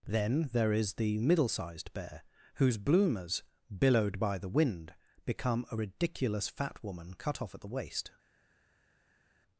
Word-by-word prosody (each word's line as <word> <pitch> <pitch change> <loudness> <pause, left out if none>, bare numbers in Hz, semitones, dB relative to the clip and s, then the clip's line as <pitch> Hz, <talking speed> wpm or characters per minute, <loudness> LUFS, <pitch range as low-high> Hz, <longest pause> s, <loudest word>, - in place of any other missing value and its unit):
Then 115 +8 +1
there 115 -3 +3
is 105 -1 +1
the 110 -1 0
middle 150 +4 +5
sized 85 -6 -5
bear - - -9 0.3
whose 130 -4 +4
bloomers, 110 - +3 0.3
billowed 110 -5 +4
by 100 -2 +1
the 95 0 -7
wind, 95 - +1 0.3
become 120 -1 -1
a 110 - -4
ridiculous 110 - -1
fat 140 0 -6
woman 90 -2 -9
cut 145 +9 -4
off 115 -7 -6
at - - -12
the - - -12
waist. 125 +5 -5
110 Hz, 145 wpm, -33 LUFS, 100-130 Hz, 0.3 s, middle